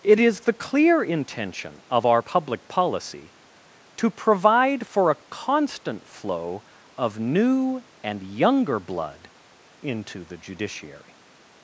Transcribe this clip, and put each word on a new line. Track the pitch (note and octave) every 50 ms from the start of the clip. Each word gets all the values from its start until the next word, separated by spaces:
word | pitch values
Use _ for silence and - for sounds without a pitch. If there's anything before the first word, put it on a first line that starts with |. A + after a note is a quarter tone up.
| -
It | G3+ G#3+ G#3
is | A#3+ A#3 G#3 -
the | - A#3+
clear | G#3+ - - - - C#4+ D4+ E4+ E4+ D#4+ A3
intention | D#3 E3+ D#3+ B2+ - - A#2+ G#2+ F#2+ E2+ - - E2 C#2+ D2+ - _
of | B2+ A#2 A2
our | A#2+ A#2 A#2
public | A2 - - F3+ D#3 C#3 A#2 G2+ -
policy | _ - F#3 F3+ E3 G#2+ F2+ - - - C#2+ C#2+ - _ _ _ _ _ - _ _ - - _ - _
to | - - A3+
provide | - - - A3+ G#3+ F#3 F3 G#3+ A3 A#3+ C4 C4+ C#4 B3+ A3+
for | - - G#3 F#3 D#3+
a | C#3+
constant | - - _ - - - - C#4 D4+ D4+ C4 - - _ E3+ A#2 G2 -
flow | - - - - G2+ F2+ E2+ E2 F2 F2+ G#2 - - - - - - _
of | - C3 A2+ G#2
new | A2 A2 A#2+ D3 F#3+ A3+ B3+ C4 C4 C4 C4 C4 B3+ A#3 - _ _ -
and | G#2+ G#2 G2+
younger | F#2+ F#2+ G2+ A2 D#3 A3+ C4+ C4+ B3 D#3 B2 G#2
blood | F2+ F#2+ F#2 E2+ D#2+ D2 - - - - _ - _ - - _ _ _ _ _
into | - D3 A#2+ A2 G#2 - - G2 F2
the | E2 F2
judiciary. | D#2+ - - F#2+ E2 G#2+ G2 - - - D2+ C#2+ D2 - - - - - _ _ _ _ _ _ -